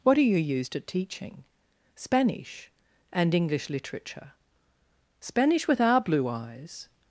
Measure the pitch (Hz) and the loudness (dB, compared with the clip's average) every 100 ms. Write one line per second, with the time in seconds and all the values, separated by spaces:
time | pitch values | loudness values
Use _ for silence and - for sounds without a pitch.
0 | 254 277 262 185 151 131 123 143 - 185 | 4 4 4 2 2 -2 -2 -8 -4 -4
1 | 185 - - - - _ _ _ _ - | -4 -10 -14 -18 -20 _ _ _ _ -20
2 | - 254 254 - - - - _ _ _ | 0 2 2 0 -12 -18 -20 _ _ _
3 | _ 180 170 170 165 147 - 139 - 113 | _ 0 2 2 0 -2 -4 -8 -8 -12
4 | - - 143 _ _ _ _ _ _ _ | -12 -16 -18 _ _ _ _ _ _ _
5 | _ _ - - 285 330 - 277 233 254 | _ _ -4 2 4 2 2 2 4 2
6 | 214 151 127 117 117 117 160 - - _ | 2 0 0 -4 -10 -16 -16 -18 -20 _
7 | _ | _